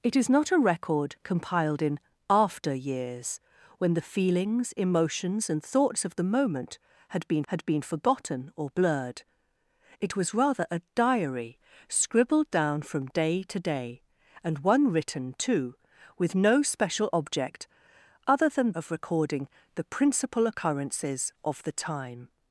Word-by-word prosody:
It 240 Hz, +1 st, +1 dB
is 255 Hz, -1 st, +4 dB
not 290 Hz, +3 st, +5 dB
a 370 Hz, -, +5 dB
record 165 Hz, -, +2 dB
compiled 165 Hz, -4 st, -1 dB
in 145 Hz, -1 st, 0 dB, 0.3 s
after 200 Hz, -7 st, +3 dB
years 130 Hz, -2 st, -5 dB, 0.4 s
when 180 Hz, -2 st, +2 dB
the 170 Hz, -, 0 dB
feelings, 195 Hz, +7 st, 0 dB
emotions, 185 Hz, +3 st, 0 dB
and 155 Hz, -2 st, -2 dB
thoughts 265 Hz, -, +2 dB
of 185 Hz, -, -7 dB
the 175 Hz, -, -1 dB
moment 190 Hz, -, -1 dB, 0.3 s
had 180 Hz, -3 st, -5 dB
been 155 Hz, -3 st, +1 dB
had 180 Hz, -3 st, -5 dB
been 155 Hz, -3 st, +1 dB
forgotten 155 Hz, -, -2 dB
or 150 Hz, -3 st, -6 dB
blurred, 140 Hz, -7 st, 0 dB, 0.8 s
It 205 Hz, -, -3 dB
was 190 Hz, 0 st, -1 dB
rather 260 Hz, -5 st, +3 dB
a 170 Hz, -1 st, -3 dB
diary 150 Hz, -, +1 dB, 0.3 s
scribbled 295 Hz, +7 st, +4 dB
down 150 Hz, -4 st, +1 dB
from 145 Hz, -1 st, -5 dB
day 165 Hz, +6 st, 0 dB
to 200 Hz, -, -6 dB
day, 135 Hz, -9 st, -5 dB, 0.4 s
and 160 Hz, -3 st, -3 dB
one 240 Hz, -, +5 dB
written, 140 Hz, -5 st, -3 dB
too, 135 Hz, -, 0 dB, 0.4 s
with 175 Hz, 0 st, 0 dB
no 215 Hz, +9 st, +6 dB
special 215 Hz, -6 st, +1 dB
object 165 Hz, -3 st, -2 dB, 0.6 s
other 285 Hz, +3 st, +5 dB
than 255 Hz, -5 st, +1 dB
of 165 Hz, 0 st, -8 dB
recording 155 Hz, -3 st, -2 dB, 0.3 s
the 165 Hz, -, -5 dB
principal 265 Hz, -4 st, +2 dB
occurrences 145 Hz, -, -2 dB
of 150 Hz, -3 st, -4 dB
the 155 Hz, -, -5 dB
time. 125 Hz, -5 st, -7 dB
170 Hz, 145 wpm, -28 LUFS, 150-220 Hz, 0.8 s, no